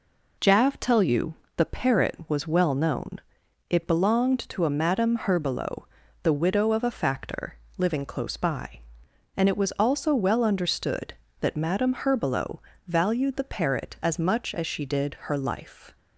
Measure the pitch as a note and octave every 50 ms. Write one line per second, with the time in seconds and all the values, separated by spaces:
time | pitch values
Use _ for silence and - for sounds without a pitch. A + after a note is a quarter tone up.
0 | _ _ _ _ _ _ _ _ - G3 G3 G#3 B3+ C#4 - - - - B3 A3+
1 | F#3+ C#3+ A#2+ A2 - F3 D#3+ - _ _ _ - D#3 - - - - B3+ A#3+ F3
2 | A#2+ - - - D#3+ - D3+ C#3+ - E3 D#3 F3 F3+ D#3 C3+ C3+ D#3+ E3 C3 -
3 | - - - - _ _ _ _ _ _ _ _ _ _ F3 E3+ - - E3 E3
4 | F#3 G#3 A3+ A#3+ B3 C4 C4 B3+ - - - - E3+ D3 C#3+ D3 D#3+ E3+ F#3 A#3
5 | A#3 A#3 A#3 A3+ - - F#3 F3 D3+ C#3 B2+ - - - - - - _ _ -
6 | _ - _ _ _ D#3+ D3 C#3+ D#3+ F#3 F3+ G3+ G#3+ A3 A3 A3 A#3 A#3+ - -
7 | - C#3 C3+ C3 - - - - - - - - - - - - F3+ F3 - C#3+
8 | C#3 - - - A#2+ A2 - - - E3+ D3+ B2+ B2 - - - - - - -
9 | - _ _ _ _ _ _ - F#3+ G3 - G3+ G3 F#3+ - - G#3+ A#3+ C#4 -
10 | - D#4 D4 A#3+ F#3 F#3 A3 A#3+ A#3+ G#3+ G3+ F#3 F3+ - - - - D3+ G#2+ -
11 | - - - - _ _ _ _ - - - D#3 D#3 E3 F3+ G#3 B3+ B3+ B3+ -
12 | - C#4 C4+ A3+ - C3+ B2 F#2 - - - - - - - _ _ - E3 E3
13 | F3 G#3 A#3 B3 C4+ C#4 C4 - C4 _ - - F3 C#3 C3+ A#2+ - - - -
14 | - E3+ D#3+ - D#3+ F3 G#3 A#3+ - - - - - - - - D3 C3 C#3+ C#3
15 | C#3 D3 - - - - D3 C#3+ C3+ C3+ D#2+ - - - - - - - - _
16 | _ _ _